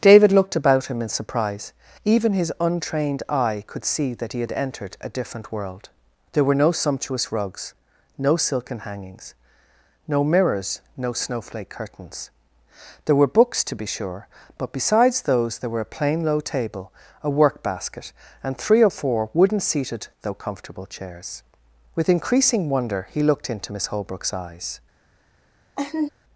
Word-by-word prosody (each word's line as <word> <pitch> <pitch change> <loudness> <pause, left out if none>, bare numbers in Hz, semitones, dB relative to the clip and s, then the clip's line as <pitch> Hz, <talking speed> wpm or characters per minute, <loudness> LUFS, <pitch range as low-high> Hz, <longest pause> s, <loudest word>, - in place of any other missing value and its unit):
David 205 0 +11
looked 195 -1 +4
about 135 -4 +4
him 130 -3 -5
in 115 -1 -4
surprise. 105 -2 -3 0.3
Even 225 0 +4
his 175 -4 0
untrained 155 -4 -1
eye 120 -8 0
could - - -10
see 135 -5 0
that 115 -1 -7
he 120 - -3
had 120 - -4
entered 130 -8 -5
a - - -8
different 120 -3 -8
world. 100 -3 -8 0.4
There 145 - +4
were 140 +1 +3
no 145 +4 +5
sumptuous 135 -5 -1
rugs, 100 -4 -5 0.4
no 140 +3 +3
silken 130 -6 -1
hangings; 100 -3 -12 0.7
no 145 -1 +2
mirrors, 145 - +2 0.2
no 125 -1 -3
snowflake 120 -2 -5
curtains. - - -11 0.7
There 150 - +4
were 145 0 +6
books, 235 - +5
to - - -6
be 110 - -8
sure, 100 -3 -6 0.3
but - - -6
besides 240 - +4
those 120 -5 +1
there 120 - -5
were 115 -1 -2
a 110 - -10
plain 155 +2 0
low 150 -1 +1
table, 115 - -5 0.3
a 150 - 0
work 145 0 +4
basket, - - -6 0.3
and 135 -1 -5
three 220 - +5
or 210 - +7
four 115 -8 -2
wooden 195 +5 +4
seated 130 - -2
though - - -5
comfortable 95 - -10
chairs. 90 -9 -11 0.5
With 165 +3 +2
increasing 225 - +3
wonder 115 -8 -2
he 150 - -1
looked 150 -2 +2
into 105 -4 -6
Miss 100 -2 -2
Holbrook's 100 -1 -4
eyes. 90 -2 -7
130 Hz, 155 wpm, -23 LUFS, 110-160 Hz, 0.7 s, David